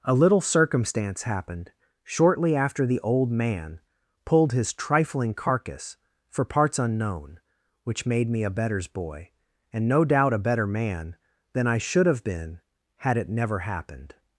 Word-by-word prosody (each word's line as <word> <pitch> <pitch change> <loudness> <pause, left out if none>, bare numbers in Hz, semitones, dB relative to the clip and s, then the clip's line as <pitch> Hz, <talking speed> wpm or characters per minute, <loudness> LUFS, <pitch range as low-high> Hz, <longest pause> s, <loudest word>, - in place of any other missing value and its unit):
A 130 - +1
little 180 +9 +6
circumstance 120 - +1
happened, 95 -5 -7 0.3
shortly 170 -1 +3
after 140 0 0
the 125 -1 0
"old 125 +3 +1
man" 100 -9 -3 0.5
pulled 160 -2 +5
his 120 -3 0
trifling 145 -6 0
carcass 130 +2 -4 0.3
for - - -2
parts 150 -1 +2
unknown, 105 - -4 0.4
which 115 -2 -5
made 120 -1 0
me 115 -2 -1
a 105 - -1
betters 100 -3 -3
boy 85 -2 -10 0.4
and 110 0 -1
no 145 +6 +5
doubt 140 -4 +4
a 110 - 0
better 115 0 0
man 100 -6 -5 0.4
than 125 -1 0
I 115 0 +2
should 180 - +2
have 150 -10 +2
been 85 -1 -8 0.4
had 125 -3 0
it 105 -5 -3
never 110 -2 -2
happened. 85 -8 -9
115 Hz, 155 wpm, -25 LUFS, 100-135 Hz, 0.5 s, little